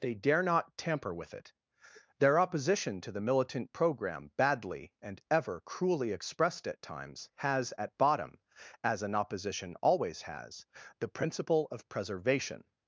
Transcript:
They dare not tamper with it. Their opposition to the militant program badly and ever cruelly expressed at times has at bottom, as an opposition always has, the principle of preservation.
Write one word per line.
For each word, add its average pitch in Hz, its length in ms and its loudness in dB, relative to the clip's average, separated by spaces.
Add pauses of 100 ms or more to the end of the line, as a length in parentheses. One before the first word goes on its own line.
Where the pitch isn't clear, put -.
They 123 140 -2
dare 143 260 4
not 175 360 2
tamper 151 360 -2
with 82 200 -8
it. - 200 -14 (640)
Their 139 200 8
opposition 165 600 2
to - 100 -10
the 101 100 -4
militant 127 540 0
program 92 640 0
badly 104 640 0
and 101 200 -10 (100)
ever 120 300 0
cruelly 151 520 0
expressed - 540 -2
at - 160 -6
times 71 540 -12
has 135 420 -2
at 104 180 -8
bottom, 131 420 2 (440)
as 113 200 0
an 104 120 -2
opposition 98 680 -4
always 131 400 2
has, 62 440 -12 (340)
the 117 80 -4
principle 160 600 0
of - 180 -10
preservation. 104 760 -2 (240)